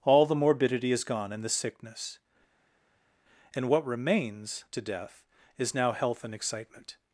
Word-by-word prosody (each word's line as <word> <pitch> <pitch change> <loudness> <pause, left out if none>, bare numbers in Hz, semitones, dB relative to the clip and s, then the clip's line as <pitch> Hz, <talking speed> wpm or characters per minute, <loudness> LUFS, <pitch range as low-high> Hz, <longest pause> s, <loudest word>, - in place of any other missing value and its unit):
All 140 +2 +9
the 155 +1 +1
morbidity 130 -4 +3
is 125 - +2
gone, 105 -5 -4
and 110 +1 -7
the 115 - -4
sickness, - - -3 1.4
and 130 -2 -2
what 155 +2 +4
remains 120 - -1
to - - -4
Death - - -8 0.3
is 125 0 0
now 125 -2 +3
health 120 +2 -2
and 110 -2 -8
excitement. 110 +1 -6
125 Hz, 150 wpm, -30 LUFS, 115-140 Hz, 1.4 s, All